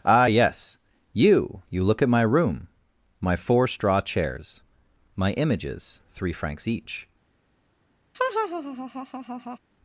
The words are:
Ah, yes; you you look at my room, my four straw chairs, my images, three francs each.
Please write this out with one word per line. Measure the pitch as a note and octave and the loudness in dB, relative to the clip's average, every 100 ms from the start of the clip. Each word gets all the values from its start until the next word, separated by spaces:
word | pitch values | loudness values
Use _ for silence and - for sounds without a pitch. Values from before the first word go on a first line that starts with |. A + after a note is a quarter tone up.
Ah, | - A#2 | 4 4
yes; | B2 A2 A2+ - - - _ _ _ | 6 4 2 0 -6 -8 _ _ _
you | - F3+ E3 - G#2 _ | 2 6 6 2 -10 _
you | F2+ | 0
look | F#2 A2 | 2 2
at | C3 | 4
my | A#2+ | 4
room, | A2+ C#3+ D3 D2 F2 _ _ _ _ _ | 4 2 2 -2 -10 _ _ _ _ _
my | F#2 F2 | -2 -2
four | - B2 B2+ | 2 2 2
straw | - G2+ F#2+ | 0 2 0
chairs, | - - D2+ B1 - - _ _ _ _ _ | 0 -2 -2 -4 -12 -14 _ _ _ _ _
my | - F#2+ | -4 -2
images, | - D#3 G2 C#2 - - - _ | 0 -2 -2 -4 -6 -8 -8 _
three | - F#2 | -8 -6
francs | D#2+ D#2 D2 - | -4 -8 -6 -6
each. | A2+ - - - _ _ _ _ _ _ _ _ _ _ - B4+ G#4+ G#4 E4+ C#4+ B3 C4 C4 C4 B3+ B3 B3 - - _ _ | -6 -8 -14 -16 _ _ _ _ _ _ _ _ _ _ -4 -2 -2 -4 -6 -10 -14 -14 -14 -14 -14 -14 -14 -14 -18 _ _